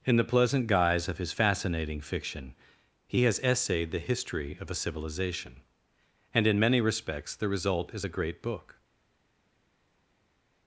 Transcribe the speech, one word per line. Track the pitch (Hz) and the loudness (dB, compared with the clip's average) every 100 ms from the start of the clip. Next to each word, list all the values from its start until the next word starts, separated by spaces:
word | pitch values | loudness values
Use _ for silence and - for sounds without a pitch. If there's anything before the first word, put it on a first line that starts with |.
In | - | 4
the | 117 | 2
pleasant | 113 123 123 135 113 | 4 4 4 2 2
guise | 98 87 87 85 | 4 4 2 0
of | 87 | -4
his | 87 | -4
fascinating | - 107 98 92 82 78 76 | 2 2 2 0 -2 -2 -6
fiction | - 87 - 71 65 - _ _ _ _ _ | -4 -6 -6 -10 -12 -16 _ _ _ _ _
he | 131 | 2
has | 123 101 | 2 2
essayed | 127 123 - 85 82 | 0 0 0 0 0
the | 87 | -4
history | - 120 - 82 71 78 | -2 -4 -2 -6 -6 -8
of | 90 | -8
a | |
civilization, | 90 92 78 78 78 92 85 - 62 _ _ _ _ _ _ _ | -4 -4 -4 -6 -4 -4 -4 -10 -18 _ _ _ _ _ _ _
and | 117 107 | 2 4
in | 104 | 4
many | 113 127 | 4 4
respects | 110 - - 73 - | 2 -2 -6 -8 -8
the | - 104 | -6 -4
result | 98 98 90 85 | 0 0 0 -2
is | 107 | -6
a | 92 | -6
great | 90 82 82 | -2 -4 -4
book. | 117 98 - - _ _ _ _ _ _ _ _ _ _ _ _ _ _ _ _ _ _ | -8 -8 -12 -20 _ _ _ _ _ _ _ _ _ _ _ _ _ _ _ _ _ _